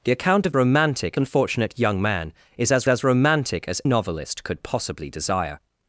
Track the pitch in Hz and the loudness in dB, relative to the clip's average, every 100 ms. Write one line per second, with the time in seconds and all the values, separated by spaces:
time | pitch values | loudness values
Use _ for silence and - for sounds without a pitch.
0 | - 127 185 202 185 139 127 143 156 135 | -2 -2 2 2 2 2 4 4 2 0
1 | 85 - 135 143 110 - 110 - 110 98 | -4 -2 0 0 0 0 -2 0 0 2
2 | 104 95 80 - _ - 117 131 131 123 | 0 -2 -6 -12 _ -4 0 2 2 2
3 | 135 123 143 156 131 87 - 92 139 120 | 4 4 4 2 0 -6 -6 -4 2 2
4 | 98 80 73 - - 87 - 123 - - | 0 -6 -8 -10 -6 -8 -4 -4 -4 -8
5 | 73 78 76 95 80 73 _ _ | -8 -6 -2 -2 -2 -8 _ _